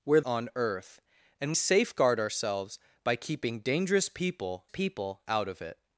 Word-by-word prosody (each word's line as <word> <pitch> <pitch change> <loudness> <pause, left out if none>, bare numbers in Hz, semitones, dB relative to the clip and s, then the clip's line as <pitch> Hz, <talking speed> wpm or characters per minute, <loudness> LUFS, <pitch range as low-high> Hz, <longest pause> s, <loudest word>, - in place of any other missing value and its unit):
We're 150 +2 +6
on 120 -1 -2
earth, 110 -6 -3 0.4
and 145 +3 -2
safeguard 165 - +5
ourselves 100 -1 -2 0.2
by 120 0 +2
keeping 120 -4 -4
dangerous 185 - +3
people 95 - -5
people 100 - -4
out 110 -2 +1
of 95 -2 -8
it. - - -11
120 Hz, 140 wpm, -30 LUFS, 100-160 Hz, 0.4 s, We're